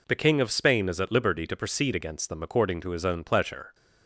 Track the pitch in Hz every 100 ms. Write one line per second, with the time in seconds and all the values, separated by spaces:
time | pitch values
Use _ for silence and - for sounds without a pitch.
0 | - 123 151 151 120 - 147 120 92 87
1 | 95 127 110 82 82 92 110 - 143 95
2 | 80 78 - 85 - 123 101 85 90 85
3 | 90 85 80 107 - 65 - _ _ _